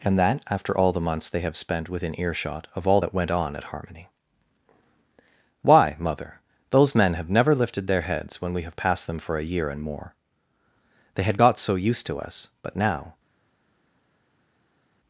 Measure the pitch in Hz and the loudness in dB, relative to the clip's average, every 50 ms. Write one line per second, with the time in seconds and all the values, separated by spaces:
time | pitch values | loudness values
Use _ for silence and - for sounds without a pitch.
0 | - 101 98 95 90 90 127 147 - - 101 98 - - 95 95 95 92 90 90 | 2 2 4 4 4 4 2 0 -4 -4 -6 -4 -2 -2 2 4 4 4 2 2
1 | 85 82 80 80 - - - 87 87 85 78 - - - 87 82 80 90 92 87 | 0 -2 -2 -2 -4 -4 -4 -2 -4 -2 -4 -6 -4 -4 -4 -4 -4 -6 -6 -6
2 | 87 82 76 - 90 87 80 - - 78 71 78 - _ - - 87 95 98 101 | -6 -6 -4 -4 -4 -4 -4 -4 -6 -6 -8 -8 -12 _ -12 -2 2 4 4 4
3 | 90 - - 92 87 78 87 87 82 71 73 - - - - 73 - - - 87 | 4 2 0 -2 0 0 0 -2 -2 -2 -6 -10 -10 -10 -12 -12 -12 -14 -18 -20
4 | 87 _ _ _ _ _ _ _ _ _ _ _ _ _ _ _ _ _ _ _ | -20 _ _ _ _ _ _ _ _ _ _ _ _ _ _ _ _ _ _ _
5 | _ _ _ _ _ _ _ _ _ _ _ _ - 131 151 156 98 76 71 73 | _ _ _ _ _ _ _ _ _ _ _ _ 4 6 8 8 6 4 -2 -4
6 | 85 82 76 - - - - _ _ _ _ _ _ _ - 135 143 139 - 117 | -4 -4 -4 -4 -10 -16 -16 _ _ _ _ _ _ _ 4 4 4 6 6 4
7 | 101 92 85 85 82 80 98 113 127 151 151 131 120 - - 104 95 95 95 90 | 4 4 2 -2 -4 0 2 2 4 4 4 2 0 -2 -2 -6 -2 0 0 0
8 | 80 87 85 76 80 80 - - 90 87 90 90 82 80 - - - 95 87 - | 0 -2 -4 -4 -4 -8 -10 -8 -6 -4 -4 -4 -6 -8 -10 -2 0 0 0 0
9 | - - 82 80 - - 82 78 78 82 90 87 80 73 71 73 76 78 73 - | -2 -6 -8 -8 -6 -4 -4 -4 -2 -2 -2 -2 -2 -4 -6 -8 -8 -8 -8 -10
10 | - 82 _ _ _ _ _ _ _ _ _ _ _ _ _ _ _ _ _ _ | -12 -16 _ _ _ _ _ _ _ _ _ _ _ _ _ _ _ _ _ _
11 | _ _ _ - 92 110 101 104 120 123 120 - - - 101 92 92 113 120 - | _ _ _ -2 0 0 4 6 6 6 6 4 0 0 0 0 0 0 -2 -2
12 | - - 76 71 - - - - - - _ _ - - - 90 104 107 85 69 | -4 -4 -6 -6 -8 -8 -8 -10 -10 -12 _ _ -12 -8 -2 0 0 0 0 -2
13 | 73 87 - _ _ _ _ _ _ _ _ _ _ _ _ _ _ _ _ _ | -8 -14 -20 _ _ _ _ _ _ _ _ _ _ _ _ _ _ _ _ _
14 | _ _ _ _ _ _ _ _ _ _ _ _ _ _ _ _ _ _ _ _ | _ _ _ _ _ _ _ _ _ _ _ _ _ _ _ _ _ _ _ _
15 | _ | _